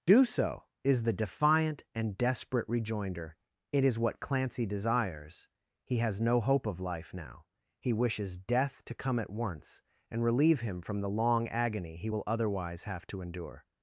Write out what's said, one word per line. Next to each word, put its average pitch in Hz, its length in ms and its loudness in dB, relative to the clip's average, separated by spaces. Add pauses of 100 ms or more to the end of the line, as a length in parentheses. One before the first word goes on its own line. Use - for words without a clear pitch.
"Do 240 200 8
so!" 82 400 -2 (180)
is 131 200 4
the 113 100 2
defiant 151 720 2 (100)
and 110 240 -2
desperate 123 500 0
rejoinder. 104 720 -2 (340)
It 135 140 2
is 117 140 2
what 113 200 0
Clancy 131 460 -2
desires. 98 800 -2 (360)
He 127 140 -2
has 110 220 0
no 120 200 4
hope 131 260 2
of 92 140 -4
life 87 340 -6
now. 71 320 -12 (340)
He 123 140 0
wishes 104 440 -2
death 123 480 -2
to - 80 -8
come 123 260 -2
at - 100 -4
once, 98 520 -6 (280)
and 117 140 -2
relieve 131 380 4
him 95 200 -2
from 101 200 -2
the 101 80 -2
long 117 380 2
agony 104 500 -4
he 95 120 -4
will 107 200 -2
otherwise 98 580 -2
have 92 240 -8
to 95 120 -6
endure. 85 440 -8 (180)